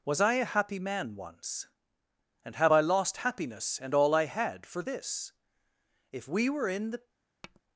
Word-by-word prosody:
Was 145 0 -1
I 210 +3 +6
a 250 0 +2
happy 205 -2 0
man 195 - -4
once, 85 -4 -8 0.8
and - - -13
have 160 0 +6
I 155 - +9
lost 185 +8 +2
happiness 230 - -2
and 135 +1 -4
all 145 +1 +6
I 160 0 +5
had, 225 +9 -4
for 180 - -6
this! 265 +7 -5 0.8
'If - - -10
we 235 +6 +1
were 285 -7 -1
in 205 +4 -3
the 240 0 -9
195 Hz, 170 wpm, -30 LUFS, 150-225 Hz, 0.8 s, I